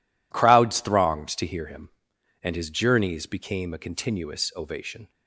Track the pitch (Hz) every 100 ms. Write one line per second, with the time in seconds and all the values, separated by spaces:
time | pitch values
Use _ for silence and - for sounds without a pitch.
0 | _ _ _ - 117 120 117 - - 101
1 | 87 76 76 - 85 90 76 71 80 _
2 | _ _ _ _ 90 85 80 78 117 123
3 | 98 80 - 101 - 98 90 80 - 82
4 | - 101 78 80 - 90 76 73 - 107
5 | 110 _